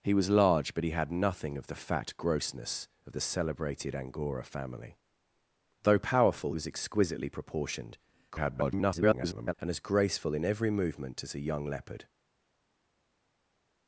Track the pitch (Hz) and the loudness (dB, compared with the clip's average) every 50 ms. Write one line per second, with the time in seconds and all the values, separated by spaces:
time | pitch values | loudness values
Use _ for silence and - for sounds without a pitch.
0 | _ 101 101 98 90 95 101 104 101 92 85 78 - - - 85 80 82 80 85 | _ 4 4 4 4 6 6 8 8 8 6 4 2 -2 -4 -2 -2 0 0 0
1 | 78 73 85 87 98 101 87 - - 76 71 69 65 - 73 - - - 87 71 | 0 0 0 0 0 0 0 -2 -6 -6 -6 -6 -8 -10 -12 -12 -4 -2 -2 -2
2 | 58 - - - - 85 78 73 - - - 62 57 - - - - _ _ _ | -2 -6 -12 -4 0 0 0 0 -2 -4 -8 -8 -8 -8 -8 -8 -10 _ _ _
3 | _ - - 71 - - - 90 82 80 73 73 80 73 71 - - 69 65 67 | _ -10 -8 -6 -6 -4 -2 -2 -2 -2 -2 -2 -4 -4 -4 -4 -6 -6 -6 -6
4 | 65 65 65 73 76 73 67 64 62 - - 69 67 65 62 57 57 55 - _ | -8 -8 -6 -4 -4 -4 -4 -6 -8 -8 -10 -8 -8 -8 -10 -12 -14 -16 -18 _
5 | _ _ _ _ _ _ _ _ _ _ _ _ _ _ _ _ - 101 104 98 | _ _ _ _ _ _ _ _ _ _ _ _ _ _ _ _ 4 6 6 6
6 | - - 131 127 120 101 - - - 71 - 80 78 80 - - - - - 104 | 4 2 4 6 6 6 6 2 -4 -2 -2 -2 -4 -6 -8 -8 -10 -2 4 4
7 | 98 80 80 60 65 69 - - 73 - - 78 73 69 - - 58 57 - _ | 4 4 2 -4 -6 -6 -6 -8 -10 -4 -4 -4 -2 -2 -4 -8 -10 -12 -14 _
8 | _ _ _ _ _ _ - 82 76 69 67 67 71 69 - 98 95 101 90 85 | _ _ _ _ _ _ -4 -2 -2 -2 0 0 -2 0 0 2 2 2 2 4
9 | 95 107 107 - - 87 - 52 58 - 85 _ 82 85 85 - - - 98 101 | 4 4 4 4 0 -4 -4 -4 -4 -6 -4 _ -4 -4 -4 -4 -2 2 4 4
10 | 101 98 - - - 78 76 76 82 92 107 104 113 110 104 101 92 85 73 - | 4 4 0 -2 -2 -2 -2 0 0 0 0 0 0 0 0 0 0 -2 -2 -6
11 | 69 65 64 - - 67 - 71 71 76 76 73 73 73 71 65 - - - - | -10 -10 -8 -10 -12 -8 -8 -6 -4 -2 -4 -2 -2 -4 -6 -6 -8 -10 -12 -12
12 | - _ _ _ _ _ _ _ _ _ _ _ _ _ _ _ _ _ _ _ | -14 _ _ _ _ _ _ _ _ _ _ _ _ _ _ _ _ _ _ _
13 | _ _ _ _ _ _ _ _ _ _ _ _ _ _ _ _ _ | _ _ _ _ _ _ _ _ _ _ _ _ _ _ _ _ _